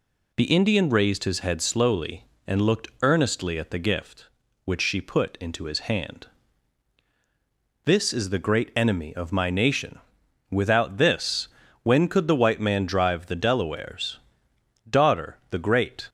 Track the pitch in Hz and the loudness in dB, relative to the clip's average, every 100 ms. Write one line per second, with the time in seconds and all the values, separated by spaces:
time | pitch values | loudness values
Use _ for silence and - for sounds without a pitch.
0 | _ _ _ - - 170 196 208 170 110 | _ _ _ -2 2 4 4 2 4 4
1 | 101 98 98 90 92 82 - 113 123 95 | 2 0 -2 -4 -4 -2 -2 0 0 0
2 | 76 82 _ _ - 98 107 113 - _ | -4 -12 _ _ -4 0 2 0 -4 _
3 | 131 165 131 - 90 82 - 90 95 87 | 2 2 0 -2 -4 -4 -6 -4 -2 -2
4 | - - - _ _ _ - 90 - 98 | -4 -20 -20 _ _ _ -6 -4 -2 -4
5 | - 156 95 - 85 80 78 78 - 107 | -2 -2 -2 -6 -12 -10 -8 -8 -4 -4
6 | - - - _ _ _ _ _ _ _ | -4 -14 -20 _ _ _ _ _ _ _
7 | _ _ _ _ _ _ _ _ - 202 | _ _ _ _ _ _ _ _ 0 2
8 | - 120 95 95 104 110 - 117 117 92 | 2 -4 -2 -2 2 0 0 0 2 2
9 | 78 87 85 98 90 90 127 131 - - | -4 -8 -4 -2 0 2 0 0 -8 -16
10 | _ _ _ _ _ 98 101 113 117 98 | _ _ _ _ _ -2 2 2 0 0
11 | 160 - - - - _ _ _ 113 135 | 0 0 -4 -8 -10 _ _ _ 2 4
12 | 170 196 160 151 113 104 104 101 95 95 | 4 0 0 2 2 2 0 0 0 0
13 | 90 87 87 87 110 127 82 73 - - | 0 -2 -6 -2 0 0 -2 -6 -12 -10
14 | - - _ _ _ _ _ _ 113 135 | -10 -10 _ _ _ _ _ _ 0 4
15 | 151 92 76 - _ 92 101 120 107 - | 4 2 -4 -16 _ -4 2 2 0 -6
16 | - | -18